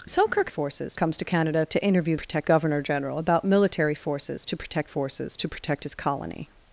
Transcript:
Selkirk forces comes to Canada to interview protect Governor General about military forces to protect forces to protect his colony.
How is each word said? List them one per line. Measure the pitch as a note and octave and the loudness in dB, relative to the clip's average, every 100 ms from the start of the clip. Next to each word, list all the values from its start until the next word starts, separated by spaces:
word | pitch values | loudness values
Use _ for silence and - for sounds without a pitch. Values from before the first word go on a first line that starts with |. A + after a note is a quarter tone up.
| - | 0
Selkirk | - G#4+ - - | 2 2 2 -2
forces | - C#3+ - C#3 | -2 -4 -4 -6
comes | - E3 - | 0 0 0
to | |
Canada | F3 E3+ D#3+ D#3+ | 0 2 2 2
to | D#3 - | 2 0
interview | G3+ F#3 D#3+ D#3 | 2 2 2 -2
protect | - D#3 | -2 -2
Governor | - D#3+ D#3+ D3 | 4 4 4 0
General | C#3 C#3+ C#3 C#3 | 0 -2 -2 -2
about | E3 E3+ | 2 2
military | G3 G3 G3+ - D3+ | 4 4 4 2 0
forces | D3+ - C#3+ - C3+ | 0 -4 -4 -4 -6
to | - E3 | -6 -6
protect | - D#3+ | -4 -4
forces | - D3+ C3+ - B2+ - | -2 -4 -4 -4 -8 -6
to | D#3+ | -8
protect | - - C#3+ | -6 -4 -4
his | D3 | -4
colony. | - D3 C#3 E2+ - C#3 _ _ | -4 -4 -2 -6 -10 -14 _ _